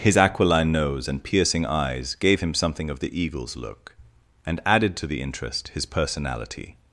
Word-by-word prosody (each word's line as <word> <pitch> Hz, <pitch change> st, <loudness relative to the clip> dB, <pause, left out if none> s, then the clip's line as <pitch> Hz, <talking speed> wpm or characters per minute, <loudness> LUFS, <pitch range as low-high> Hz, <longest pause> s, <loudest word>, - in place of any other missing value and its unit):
His 105 Hz, -2 st, +5 dB
aquiline 85 Hz, -4 st, +5 dB
nose 70 Hz, -5 st, -1 dB
and 70 Hz, 0 st, -4 dB
piercing 85 Hz, -2 st, +2 dB
eyes 65 Hz, -5 st, -2 dB
gave 95 Hz, +1 st, +4 dB
him 85 Hz, -4 st, -3 dB
something 80 Hz, -2 st, -1 dB
of 70 Hz, -3 st, -8 dB
the -, -, -4 dB
eagle's 65 Hz, -9 st, -5 dB
look, -, -, -13 dB, 0.5 s
and 80 Hz, +1 st, -3 dB
added 105 Hz, -2 st, +4 dB
to 80 Hz, -, -6 dB
the 75 Hz, -3 st, -4 dB
interest 65 Hz, -1 st, -6 dB
his -, -, -2 dB
personality. 65 Hz, -4 st, -5 dB
80 Hz, 175 wpm, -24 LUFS, 70-90 Hz, 0.5 s, His